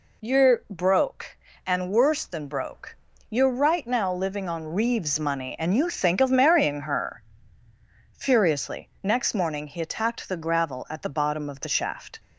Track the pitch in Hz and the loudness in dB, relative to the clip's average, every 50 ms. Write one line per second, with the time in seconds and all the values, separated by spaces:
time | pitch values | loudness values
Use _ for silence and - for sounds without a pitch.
0 | _ _ _ _ - 226 262 269 269 262 247 - - - 190 160 175 185 196 175 | _ _ _ _ -4 0 4 6 6 6 6 4 0 -14 -6 0 2 4 4 4
1 | 147 - - - - - - _ _ - - - _ 190 185 180 180 180 196 226 | 2 0 -2 -12 -16 -16 -16 _ _ -20 -20 -12 _ -2 -2 -2 0 0 4 4
2 | 262 294 311 - - - - 156 147 139 147 135 131 - - - - - - _ | 4 4 2 0 -4 -6 -6 -6 -6 -4 -4 -4 -4 -6 -10 -14 -16 -18 -18 _
3 | _ _ _ - - _ 214 240 269 262 247 247 285 302 339 359 - 233 247 233 | _ _ _ -20 -14 _ 0 2 2 2 2 2 2 2 2 0 -2 -2 -2 0
4 | 202 185 180 180 185 190 190 202 190 180 170 165 160 156 165 196 226 240 247 220 | 0 0 0 -2 -2 -2 -2 -4 -4 -4 -4 -4 -4 -4 -2 0 0 0 0 0
5 | 165 147 - 160 151 147 139 135 131 131 - - 165 175 190 247 330 349 - - | -2 -4 -4 -2 -2 -2 -2 -2 -6 -8 -6 -4 0 0 2 2 0 0 -2 0
6 | - 175 175 196 262 254 254 254 262 311 349 320 185 147 143 147 139 151 143 120 | 0 0 4 2 2 2 4 4 6 6 6 4 4 2 0 -2 -4 -2 -2 -2
7 | 87 64 - - - - - - - - - - - - - _ - _ _ - | -2 -4 -8 -12 -20 -20 -20 -20 -20 -20 -20 -20 -20 -20 -20 _ -20 _ _ -20
8 | - _ _ - - - 262 226 202 165 147 139 - - - 69 - _ _ _ | -20 _ _ -8 0 2 4 4 4 4 2 0 -4 -8 -8 -10 -10 _ _ _
9 | - 190 220 262 - - - 202 180 160 151 147 151 143 - 175 165 - - - | -2 -2 -2 0 -2 -2 -2 0 -2 -2 -2 -4 -8 -8 -6 -8 -6 -6 -4 -4
10 | 220 233 - - - - 185 165 156 165 165 165 165 156 135 127 - - 156 151 | -4 -4 -4 -6 -8 -6 -6 -4 -2 0 0 0 0 0 -4 -10 -8 -8 -10 -8
11 | - 151 135 151 147 151 151 151 151 143 139 139 - 147 - - 139 95 65 - | -8 -4 -2 0 0 0 0 -2 -4 -6 -8 -8 -6 -4 -4 -2 -2 -4 -6 -8
12 | - - - - _ _ _ | -14 -18 -20 -20 _ _ _